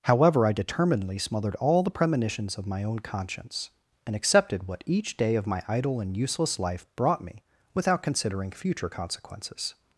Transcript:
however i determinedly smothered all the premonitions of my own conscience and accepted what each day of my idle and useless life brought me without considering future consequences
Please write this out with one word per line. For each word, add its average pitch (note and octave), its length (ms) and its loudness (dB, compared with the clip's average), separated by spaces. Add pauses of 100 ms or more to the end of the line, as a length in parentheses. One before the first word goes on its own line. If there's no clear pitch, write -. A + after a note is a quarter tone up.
however C3 420 6
i G#2+ 60 4
determinedly G2+ 680 0
smothered G#2 360 -2
all E3 280 4
the F3+ 80 0
premonitions A#2 640 0
of G2 80 -8
my G2 180 -4
own A2 160 -2
conscience - 680 -8 (360)
and G#2+ 100 -4
accepted G#2 520 4
what F#2 200 -8
each G3+ 280 -2
day A2+ 200 2
of G#2 100 0
my F#2 220 -2
idle B2+ 320 -2
and F#2+ 180 -4
useless C3+ 400 -2
life F2+ 380 -4
brought D3+ 280 0
me - 200 -14 (300)
without F#3 300 2
considering G2 480 -2
future - 380 -4
consequences - 880 -8 (220)